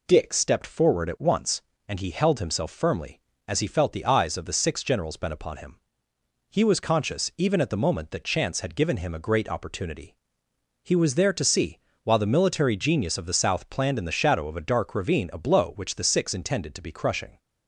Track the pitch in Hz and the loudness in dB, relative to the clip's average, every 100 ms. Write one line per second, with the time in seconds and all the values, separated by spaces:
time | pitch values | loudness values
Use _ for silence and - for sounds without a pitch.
0 | - 175 - - - 120 - - 160 90 | 6 4 6 -2 2 0 0 2 4 4
1 | 82 - 156 107 95 - _ _ - 104 | -2 -2 0 0 -2 -6 _ _ -8 -4
2 | 95 - 156 147 92 - 78 - 165 104 | -4 0 2 2 -2 -4 -6 -2 0 0
3 | 71 - _ _ - 101 101 - 139 101 | -6 -16 _ _ -6 -4 -2 0 0 0
4 | 110 131 85 - 82 - 165 - - 120 | 2 2 2 -4 -4 0 0 -2 -2 -2
5 | 80 - 85 78 80 73 73 - _ _ | -2 -6 -6 -6 -10 -12 -14 -20 _ _
6 | _ _ _ _ _ 190 220 175 - 160 | _ _ _ _ _ 2 2 2 2 0
7 | - 73 - - 190 190 131 98 147 104 | 0 -6 -6 -2 0 2 0 2 0 0
8 | 78 - - 165 110 - 92 80 156 117 | -6 -8 -4 -2 -2 -4 -6 0 0 0
9 | 87 82 95 110 104 82 82 - 87 76 | -4 -6 0 0 0 -6 -8 -8 -8 -8
10 | 73 _ _ _ _ _ _ _ - 180 | -14 _ _ _ _ _ _ _ 0 2
11 | 160 127 196 180 135 - 92 - _ _ | 4 4 2 2 0 2 -2 -6 _ _
12 | - 110 104 139 190 - 139 101 143 165 | 2 4 4 4 2 2 0 2 0 0
13 | 85 - 87 - 107 92 - - 135 131 | 0 -4 -2 0 0 0 -4 -2 -2 0
14 | 85 - 151 110 76 82 78 120 101 107 | -2 0 2 2 0 -6 0 0 0 -2
15 | 95 170 87 85 123 180 82 - 92 - | 0 0 0 -6 2 2 2 -6 -8 -4
16 | - - - 95 - 127 73 - 85 - | 0 0 -2 -6 -4 -4 -6 -10 -12 -4
17 | 131 117 - - _ _ | -2 -2 -8 -18 _ _